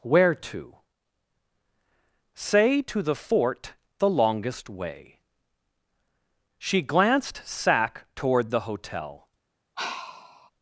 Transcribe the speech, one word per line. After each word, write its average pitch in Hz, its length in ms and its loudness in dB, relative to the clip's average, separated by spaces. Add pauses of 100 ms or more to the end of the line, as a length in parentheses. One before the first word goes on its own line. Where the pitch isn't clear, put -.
"Where 165 340 4
to?" 69 420 -12 (1600)
"Say 247 480 4
to 214 220 -4
the 147 120 0
fort - 600 -2 (240)
the 196 100 2
longest 113 600 0
way." 87 520 -10 (1400)
She - 220 0
glanced 196 640 0
sack - 720 -2
toward 123 360 0
the 117 100 0
hotel. 85 680 -10 (1300)